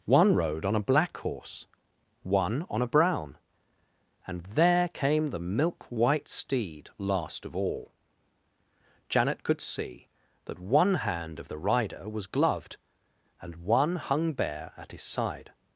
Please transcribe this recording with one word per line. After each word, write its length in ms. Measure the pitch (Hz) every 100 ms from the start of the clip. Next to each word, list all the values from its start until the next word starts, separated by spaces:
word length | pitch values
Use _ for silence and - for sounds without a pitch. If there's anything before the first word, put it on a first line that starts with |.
One 300 | - 135 208
rode 300 | 113 82 78
on 100 | 87
a 60 | 110
black 360 | 104 135 175 -
horse, 500 | 87 69 - - - _ _ _ _ _
one 420 | 95 95 90 123 180
on 120 | 110
a 60 | 120
brown, 500 | 147 175 135 73 73 _ _ _ _ _ _ _ _ -
and 160 | 90
there 460 | 87 117 175 175 175
came 400 | - 139 156 156
the 100 | 90
milk 460 | 85 110 165 - -
white 380 | 117 120 151 -
steed 640 | - - 131 95 76 - -
last 480 | 98 95 78 -
of 100 | 95
all. 360 | 87 95 71 - _ _ _ _ _ _ _ _ _ _ _ _
Janet 340 | 123 123 147
could 180 | - 156
see 460 | - - 71 62 _ _ _ _
that 140 | - -
one 360 | 92 139 190
hand 440 | 175 98 85 82 80
of 100 | 78
the 100 | 78
rider 520 | 92 120 107 - 95
was 180 | 107 95
gloved, 500 | 135 156 90 - - _ _ _ _ _ _
and 160 | 87 85
one 400 | 87 120 156 180
hung 360 | - 147 165
bare 380 | 135 82 76 78 -
at 160 | -
his 120 | 85
side. 480 | - - 110 71 64 _ _